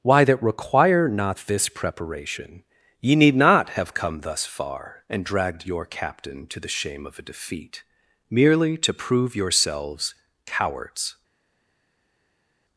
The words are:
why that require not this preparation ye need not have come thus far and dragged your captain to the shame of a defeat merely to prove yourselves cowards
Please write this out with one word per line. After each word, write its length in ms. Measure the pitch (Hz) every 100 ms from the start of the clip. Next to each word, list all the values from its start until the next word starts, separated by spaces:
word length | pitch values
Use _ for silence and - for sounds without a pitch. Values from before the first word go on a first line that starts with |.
why 200 | 120 143
that 180 | 135 131
require 680 | 110 - - 135 180 175 160
not 380 | 104 98 95 -
this 220 | 101 -
preparation 920 | - 90 - 82 76 76 - - 87 _ _ _ _
ye 160 | 120
need 200 | 151 147
not 360 | 131 143 190 98
have 220 | - 87
come 280 | - 82 78
thus 240 | 82 76
far 580 | - - 69 67 - - _
and 140 | 104
dragged 420 | 87 98 92 82
your 200 | 95 87
captain 640 | 82 - 78 - - 69 78
to 120 | -
the 80 | -
shame 380 | - 78 71
of 140 | 71 -
a 20 |
defeat 640 | 76 69 - 85 - - _ _ _ _ _
merely 480 | 113 147 160 160 160
to 160 | -
prove 420 | 95 - 123 123
yourselves 800 | 104 92 - 85 73 73 73 - - _ _
cowards 720 | - - 92 67 - - - - _ _ _ _ _ _ _ _ _ _ _ _ _ _ _